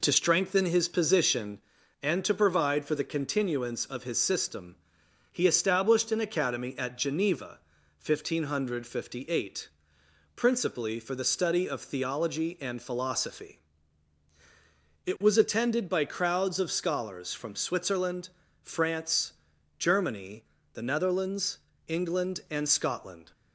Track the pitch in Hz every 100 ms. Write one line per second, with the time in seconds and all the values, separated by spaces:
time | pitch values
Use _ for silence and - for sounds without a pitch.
0 | - 139 - 170 190 196 185 175 165 -
1 | 156 185 151 123 104 104 _ _ _ _
2 | 143 180 - 180 202 165 147 147 143 143
3 | 139 147 139 208 202 143 120 117 - 131
4 | 131 117 - 180 - 104 87 - _ _
5 | _ _ _ - 180 - 196 185 196 226
6 | - 220 214 160 131 120 127 127 127 123
7 | 143 147 208 143 92 - _ _ _ _
8 | - 151 - 165 143 143 131 120 120 123
9 | - 120 135 165 101 - - _ _ _
10 | _ _ _ - 240 247 143 - 110 113
11 | - 131 127 - 175 175 175 131 - 135
12 | 127 147 165 143 165 - 131 120 - 123
13 | 131 117 110 - 82 - _ _ _ _
14 | _ _ _ _ - - _ _ _ _
15 | - 180 208 202 - 214 240 226 185 170
16 | 147 - 175 180 190 165 175 - 175 143
17 | 110 90 90 - 113 101 - 175 175 190
18 | 180 180 175 _ _ _ - - 160 165
19 | 160 - - _ _ _ _ _ 165 196
20 | 170 104 95 107 _ _ _ - 120 147
21 | 185 180 190 196 - - _ _ - 165
22 | 175 180 185 185 - 151 147 - 147 120
23 | 98 85 80 _ _